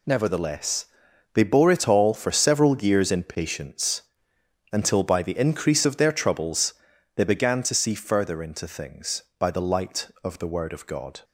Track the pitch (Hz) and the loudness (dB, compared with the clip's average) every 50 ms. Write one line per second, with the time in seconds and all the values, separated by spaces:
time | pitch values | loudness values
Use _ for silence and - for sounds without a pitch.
0 | _ - 135 120 107 95 90 87 85 78 73 - - - - - - _ _ _ | _ 0 0 0 2 0 0 -2 -4 -6 -6 -8 -6 -6 -6 -6 -8 _ _ _
1 | _ _ _ _ _ _ _ 113 113 95 135 139 160 175 180 165 - 120 104 101 | _ _ _ _ _ _ _ 2 4 6 6 6 6 6 4 2 4 4 4 6
2 | 104 107 110 - - 101 - - - 147 147 143 151 143 139 127 101 101 101 98 | 6 4 0 0 -4 -2 0 2 2 2 4 4 4 4 4 2 2 4 4 4
3 | 95 - 95 90 87 - - 87 82 - - - 76 69 - - - - - - | 4 2 0 -2 -4 -6 -6 -6 -6 -4 -6 -10 -10 -14 -8 -6 -4 -4 -4 -6
4 | _ _ _ _ _ _ _ _ _ _ _ _ _ _ - 107 - - 113 98 | _ _ _ _ _ _ _ _ _ _ _ _ _ _ -4 -2 0 2 2 2
5 | 92 - 92 90 87 95 90 - 127 151 156 - - 156 151 - - 147 135 - | 4 2 2 0 0 -4 -2 0 0 0 0 0 0 2 2 2 2 0 2 2
6 | 156 156 151 - - 104 85 82 80 82 78 - - - - _ _ _ _ _ | 0 0 0 0 0 0 0 0 -4 -4 -2 -2 -2 -4 -4 _ _ _ _ _
7 | _ _ _ - 101 87 104 87 131 123 123 127 120 - - - - 117 104 - | _ _ _ -2 0 0 2 2 2 0 0 0 -2 -2 -2 -2 -2 -2 -4 -6
8 | - - 110 104 101 85 82 80 80 80 78 - - 80 - - 76 67 - - | -2 0 0 0 0 -2 -6 -8 -8 -10 -10 -12 -12 -12 -10 -12 -12 -12 -14 -14
9 | - - - - _ _ _ _ 92 90 87 90 90 90 90 92 95 - - - | -10 -8 -8 -8 _ _ _ _ -2 -2 0 -2 -2 0 0 -2 -2 -4 -8 -10
10 | - - _ _ - 95 82 - 87 85 82 85 82 80 82 76 - - 78 69 | -10 -10 _ _ -10 -10 -8 -6 -8 -6 -6 -6 -6 -6 -10 -12 -12 -10 -10 -10
11 | 64 67 - - _ _ | -10 -10 -14 -18 _ _